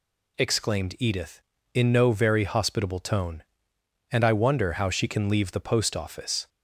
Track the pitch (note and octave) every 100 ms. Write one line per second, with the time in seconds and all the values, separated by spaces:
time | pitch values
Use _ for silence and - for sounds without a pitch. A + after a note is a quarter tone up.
0 | _ _ _ - C3 - - G2+ F#2 -
1 | A#2+ F#2+ E2 - _ _ _ B2 A#2+ A#2+
2 | B2 G2+ A2 G#2+ G#2 A2+ - - G2 F#2
3 | - G#2 F2 E2 - _ _ _ _ _
4 | _ A#2+ A2+ G#2+ A#2+ C#3+ F#2 D#2+ G2 -
5 | A#2 - G2+ G#2 G2 G2 - A#2 F#2+ E2+
6 | D#2 - - - - _